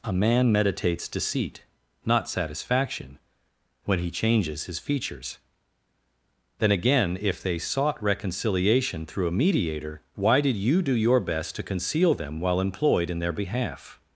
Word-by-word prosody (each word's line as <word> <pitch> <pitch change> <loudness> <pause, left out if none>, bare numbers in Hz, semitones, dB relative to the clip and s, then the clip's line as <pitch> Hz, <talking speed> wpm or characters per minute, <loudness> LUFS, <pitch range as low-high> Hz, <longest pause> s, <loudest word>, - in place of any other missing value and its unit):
A 110 - -4
man 115 +6 +3
meditates 100 -5 +1
deceit, - - -3 0.4
not - - +2
satisfaction, 125 - -2 0.7
when 100 -3 +1
he 85 0 -3
changes 90 -8 0
his 90 -2 -5
features! 145 -3 -4 1.2
Then 105 -1 +3
again, 100 -2 +3
if 100 -3 -1
they 90 -3 -2
sought 140 - -1
reconciliation 100 0 0
through 90 +2 -3
a - - -2
mediator, 80 - 0
why 125 +5 +4
did 140 -4 +1
you 125 - +2
do 135 -7 0
your 120 +2 +4
best 80 -8 -4
to - - -5
conceal 155 - +1
them 75 0 -7
while 90 +1 +1
employed 95 - +1
in 85 -1 -3
their 85 0 -1
behalf? 100 - -5
100 Hz, 145 wpm, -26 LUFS, 85-125 Hz, 1.2 s, why